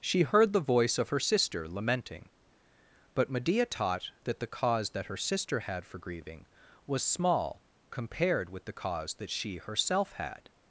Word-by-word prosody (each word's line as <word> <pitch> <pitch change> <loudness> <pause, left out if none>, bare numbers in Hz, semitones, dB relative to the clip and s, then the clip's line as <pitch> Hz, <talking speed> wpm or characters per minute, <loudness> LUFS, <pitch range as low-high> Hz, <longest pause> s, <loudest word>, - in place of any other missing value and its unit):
She 180 -1 +4
heard 210 +6 +6
the 200 - +4
voice 120 -7 +4
of 125 - 0
her 140 - +1
sister 135 - +2
lamenting, 110 +7 -3 0.8
but - - +2
Medea 165 - +2
taught 90 - -2
that - - -3
the - - -4
cause 115 -5 0
that 95 -1 -5
her 95 0 -8
sister 195 - 0
had 90 -4 -6
for 95 - -13
grieving 85 -3 -11 0.4
was 135 -2 -1
small 180 -1 +2 0.3
compared 125 - 0
with 95 0 -12
the - - -9
cause - - -4
that - - -10
she 95 -4 -3
herself 185 - +1
had. - - -8
120 Hz, 170 wpm, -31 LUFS, -, 0.8 s, heard